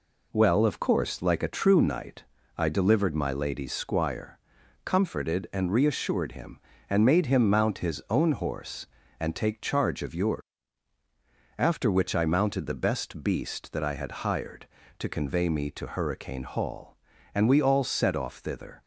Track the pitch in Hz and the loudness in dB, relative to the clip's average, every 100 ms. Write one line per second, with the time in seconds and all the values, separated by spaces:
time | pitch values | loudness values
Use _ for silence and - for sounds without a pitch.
0 | _ _ _ 107 104 87 110 - - 214 | _ _ _ 4 6 6 4 2 2 2
1 | - - 90 82 78 - 190 190 87 60 | 2 -2 0 2 0 0 4 6 4 0
2 | 52 - - _ _ - 82 87 92 110 | -8 -16 -20 _ _ -2 0 2 4 4
3 | 98 76 71 67 73 69 65 - - 90 | 4 0 -2 -2 -2 -4 -6 -8 -4 -2
4 | 78 60 - - _ _ _ _ - 185 | 0 -4 -12 -20 _ _ _ _ -2 0
5 | 190 76 71 90 - 98 90 107 147 - | 0 -2 -2 -2 -2 -4 0 2 2 0
6 | - 113 73 64 55 58 _ - _ 101 | -4 -2 -4 -8 -14 -18 _ -20 _ 2
7 | 113 165 143 131 110 107 110 95 87 76 | 4 4 4 2 4 4 2 0 -4 -4
8 | - 117 165 127 82 52 - - - _ | -2 0 2 0 -4 -6 -12 -14 -16 _
9 | _ _ 80 - 110 107 - 143 104 71 | _ _ -4 -2 -4 -4 -4 0 0 -2
10 | 65 80 107 - _ _ _ _ _ _ | -6 -2 -2 -2 _ _ _ _ _ _
11 | _ _ _ _ _ - 139 165 117 92 | _ _ _ _ _ -2 0 2 2 2
12 | 90 87 82 87 104 95 73 67 98 123 | 2 0 2 2 2 -2 -4 -2 -2 -2
13 | - 80 73 85 60 - - 80 76 71 | -6 -4 -2 -2 -4 -10 -8 -4 -4 -4
14 | 69 - 107 87 58 - - _ - _ | -8 -4 -2 -2 -4 -14 -20 _ -20 _
15 | - - 71 87 87 78 73 - 64 - | -6 -4 -2 0 0 0 -4 -6 -8 -4
16 | 80 67 - 65 65 - 78 53 - _ | -4 -6 -8 -10 -6 -6 -6 -8 -16 _
17 | _ _ _ 104 110 143 135 135 127 - | _ _ _ 0 4 4 4 2 0 0
18 | 107 78 64 - - 65 52 - | 0 0 -6 -8 -8 -6 -10 -16